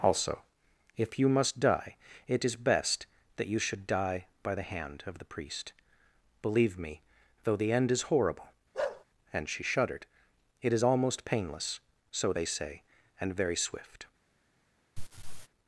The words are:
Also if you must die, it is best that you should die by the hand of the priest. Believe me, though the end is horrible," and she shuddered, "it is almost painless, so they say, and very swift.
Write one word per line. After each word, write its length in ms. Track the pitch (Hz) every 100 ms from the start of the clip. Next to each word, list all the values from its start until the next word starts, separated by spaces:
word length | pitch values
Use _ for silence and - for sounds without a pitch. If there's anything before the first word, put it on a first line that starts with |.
Also 420 | 98 - - - _ _ _ _ _ -
if 200 | 113 -
you 120 | 135
must 300 | 135 131 120
die, 360 | 131 80 - - - - -
it 160 | 123
is 100 | 127 113
best 500 | 123 90 - - - _ _ -
that 100 | -
you 100 | 110
should 300 | - 98 95
die 380 | 98 95 92 - _
by 120 | 104
the 140 | 98 92
hand 360 | 90 73 71 -
of 120 | 87
the 60 |
priest. 480 | - - 71 - - - _ _ _ _ _ _
Believe 360 | 110 110 113 90
me, 240 | 80 76 _ _ _ _
though 120 | - 101
the 160 | 107
end 200 | 120 127
is 180 | 123 -
horrible," 380 | 151 95 - - _ _ - - - - _ _
and 160 | 85 76
she 160 | -
shuddered, 420 | - - 113 - - _ _ _ _ _
"it 100 | 123
is 120 | 117
almost 400 | 120 131 127 -
painless, 560 | - 120 87 76 - - _ _ _
so 200 | - 104
they 140 | 87 82
say, 380 | - 76 73 _ _ _ -
and 160 | 95 92
very 200 | 90 85
swift. 520 | - - - - - _ _ _ _ _ _ _ _ - - - - - - _